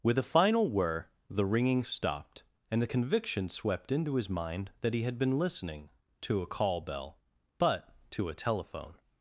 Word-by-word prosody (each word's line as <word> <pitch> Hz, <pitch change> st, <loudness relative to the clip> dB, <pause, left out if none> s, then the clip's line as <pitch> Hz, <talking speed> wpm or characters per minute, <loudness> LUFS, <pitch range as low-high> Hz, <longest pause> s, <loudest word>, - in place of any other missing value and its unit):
With 120 Hz, +2 st, +4 dB
a 130 Hz, -, +4 dB
final 195 Hz, -, +6 dB
whir 85 Hz, -7 st, 0 dB, 0.2 s
the 100 Hz, 0 st, +1 dB
ringing 125 Hz, +5 st, +3 dB
stopped, -, -, -4 dB, 0.3 s
and 115 Hz, +1 st, +3 dB
the 120 Hz, -, +1 dB
conviction 125 Hz, -, 0 dB
swept 90 Hz, 0 st, -3 dB
into 145 Hz, 0 st, +1 dB
his 120 Hz, -6 st, 0 dB
mind 90 Hz, +2 st, -4 dB
that 120 Hz, 0 st, 0 dB
he 115 Hz, -, +1 dB
had 120 Hz, 0 st, -3 dB
been 135 Hz, 0 st, +3 dB
listening, 85 Hz, -, -2 dB, 0.3 s
to 100 Hz, -, 0 dB
a 90 Hz, -, -5 dB
call 90 Hz, -2 st, 0 dB
bell, 70 Hz, -4 st, -8 dB, 0.4 s
but -, -, +1 dB, 0.2 s
to -, -, -2 dB
a -, -, -7 dB
telephone. -, -, -3 dB
115 Hz, 175 wpm, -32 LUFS, 90-130 Hz, 0.4 s, final